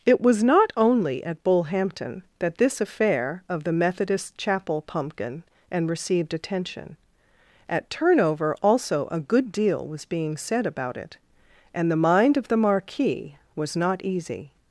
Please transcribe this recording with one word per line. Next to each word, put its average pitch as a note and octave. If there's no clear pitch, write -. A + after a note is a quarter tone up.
It B3
was A3+
not F4
only A3
at E3
Bullhampton F3+
that E3+
this C4
affair F3+
of D#3+
the F3
Methodist F#3
chapel F#3+
pumpkin C#3+
and E3
received E3
attention. F3+
At -
Turnover E3
also G3+
a E3
good A3
deal G3+
was D3+
being D#3
said A3+
about C3
it, -
and E3+
the D#3+
mind F#3
of B3+
the A3+
Marquis G3
was D3+
not F3+
easy. D#3+